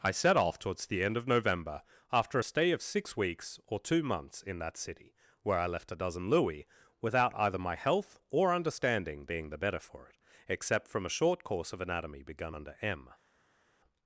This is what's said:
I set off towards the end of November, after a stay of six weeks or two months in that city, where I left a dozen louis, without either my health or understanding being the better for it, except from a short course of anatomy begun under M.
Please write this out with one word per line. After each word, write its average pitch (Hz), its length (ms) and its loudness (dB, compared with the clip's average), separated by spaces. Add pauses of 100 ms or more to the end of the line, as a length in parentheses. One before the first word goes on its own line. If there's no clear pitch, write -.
I 98 60 2
set 180 260 4
off 90 220 4
towards - 300 -4
the 95 160 2
end 104 120 2
of 120 120 -2
November, 90 560 2 (280)
after 123 280 2
a 123 40 4
stay 170 300 2
of 165 100 0
six - 360 -4
weeks - 500 -2
or 104 140 -2
two 165 200 2
months 90 400 -4
in 92 180 -6
that 82 180 -6
city, - 360 -12 (300)
where 95 160 2
I 87 80 2
left 87 240 -4
a 90 60 -8
dozen 90 320 -4
louis, 104 380 2 (340)
without 123 340 2
either 101 240 0
my 90 160 -2
health 175 460 -2 (100)
or 175 240 4
understanding 110 680 -2
being 80 240 -4
the 76 100 -8
better 90 220 -2
for - 280 -18
it, - 80 -20 (300)
except - 400 0
from 98 180 -2
a 87 100 -4
short 170 280 2
course 87 300 -4
of 90 80 -10
anatomy 80 420 -6
begun 80 320 -10
under 73 280 -12
M. 78 280 -4 (960)